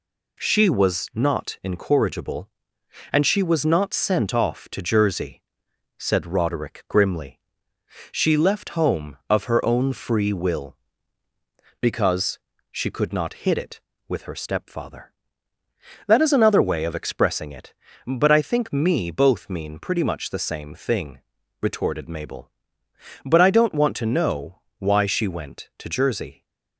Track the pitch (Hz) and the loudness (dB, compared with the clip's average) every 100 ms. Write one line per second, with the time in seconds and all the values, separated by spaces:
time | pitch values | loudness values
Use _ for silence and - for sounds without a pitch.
0 | _ _ _ _ - - 214 107 95 87 | _ _ _ _ -4 2 2 4 2 2
1 | - 107 143 120 - - 95 87 - 143 | -6 -2 0 0 -4 -8 -6 -6 0 2
2 | 101 85 76 71 92 _ _ _ _ - | 2 -4 -6 -8 -10 _ _ _ _ -20
3 | - 143 143 202 175 160 156 165 196 - | -2 0 2 0 0 0 2 0 0 -6
4 | - 180 104 117 98 - - - 90 110 | -2 0 0 0 -2 -4 -12 -8 0 2
5 | 107 - 71 - _ _ _ _ _ _ | 2 0 -8 -10 _ _ _ _ _ _
6 | - 98 87 90 82 78 73 - _ 104 | -2 -2 0 0 0 -2 -8 -14 _ 2
7 | 98 85 69 _ _ _ _ _ _ - | 2 0 -8 _ _ _ _ _ _ -20
8 | - - 160 151 170 214 - 165 156 85 | -12 -4 0 2 2 0 -6 0 2 0
9 | 76 69 _ 107 - 117 - 123 135 131 | -4 -14 _ 0 2 0 2 0 0 -4
10 | - 113 104 95 90 80 69 _ _ _ | -2 0 0 0 0 -2 -6 _ _ _
11 | _ _ _ _ _ _ _ _ 120 110 | _ _ _ _ _ _ _ _ -2 2
12 | 98 92 92 - _ _ _ - 101 - | 2 2 -2 -8 _ _ _ -6 -6 -2
13 | 98 95 82 - 190 143 - - _ _ | -2 -2 -4 -2 -2 -2 -4 -16 _ _
14 | _ 90 - - - 95 _ - 69 67 | _ -6 -6 -10 -4 -6 _ -12 -12 -16
15 | - _ _ _ _ _ _ _ - - | -20 _ _ _ _ _ _ _ -20 -16
16 | - 233 311 269 220 196 95 82 82 80 | 2 4 6 6 6 6 4 0 0 -4
17 | - - 98 - 76 67 - _ _ - | -8 0 0 0 -8 -12 -16 _ _ -16
18 | - 127 147 151 - 240 226 139 165 147 | -8 0 4 4 2 -2 0 0 2 0
19 | 85 82 135 113 - 90 78 78 - 175 | -2 2 2 2 -4 -6 -6 -10 -4 -2
20 | 131 78 - 95 - 78 76 76 - 110 | 0 -2 -6 -6 -6 -6 -8 -10 -2 -2
21 | 73 65 _ _ _ _ 107 - 87 76 | -2 -14 _ _ _ _ -4 -2 -4 -4
22 | 71 82 73 65 - _ _ _ _ _ | -6 -8 -8 -12 -14 _ _ _ _ _
23 | - - 135 160 185 202 233 147 147 - | -20 -14 2 6 6 4 2 2 0 2
24 | 110 143 147 73 76 - _ _ 98 101 | -2 0 0 -2 -6 -14 _ _ 2 2
25 | 101 - 104 85 71 - - _ 85 - | 2 -2 -2 -4 -8 -14 -20 _ -8 0
26 | 135 113 69 - _ _ _ | 0 0 -8 -12 _ _ _